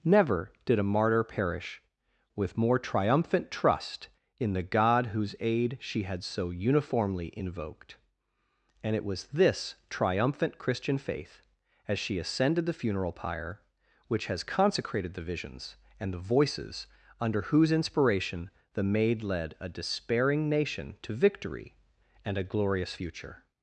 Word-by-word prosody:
Never 200 +4 +5
did 120 -4 +4
a - - +2
martyr 110 +3 +4
perish 90 -6 -4 0.5
with 100 0 -3
more 120 +3 +4
triumphant 130 +7 +2
trust - - +1 0.3
in 100 - 0
the 95 -1 -1
God 115 +6 +4
whose 105 -2 -3
aid 120 +3 0
she 110 - -3
had 95 -2 -6
so 90 - -3
uniformly 100 - +1
invoked. 90 -3 -9 0.8
And 110 0 -1
it 105 - -2
was 95 -3 -4
this - - +3 0.2
triumphant 125 - +1
Christian 125 +2 -1
faith 140 - -8 0.5
as - - 0
she - - -2
ascended 160 +6 +1
the 170 -1 -3
funeral 95 -6 -1
pyre - - -7 0.5
which - - -1
has - - -3
consecrated 165 - +1
the 90 - -8
visions 80 -7 -8 0.2
and 95 - -4
the 90 0 -9
voices 135 +7 +1 0.3
under 110 -3 0
whose 160 +1 +5
inspiration 115 - +2 0.2
the 105 - -1
Maid 110 +3 +2
led 85 -7 -3
a - - -8
despairing 140 +6 +1
nation 150 -7 -1
to 115 - -6
victory 200 - 0 0.5
and 100 -1 -2
a - - -1
glorious 95 -2 -1
future. 85 -4 -10
110 Hz, 140 wpm, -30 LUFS, 95-130 Hz, 0.8 s, Never